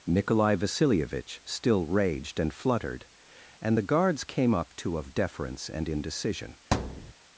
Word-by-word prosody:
Nikolai 105 +4 +4
Vasilievich 90 - +1
still 95 -7 +2
raged 90 -5 0
and 80 -2 +1
fluttered, 65 -1 -2 0.6
and 110 +1 +2
the 115 - +3
guards 155 - +3
came 125 -4 +2
up 85 - -3
to 85 - -3
of 70 -3 -8
deference 65 +1 -3
and 80 +1 -5
indecision. 75 -2 -4
90 Hz, 130 wpm, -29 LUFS, 80-110 Hz, 0.6 s, Nikolai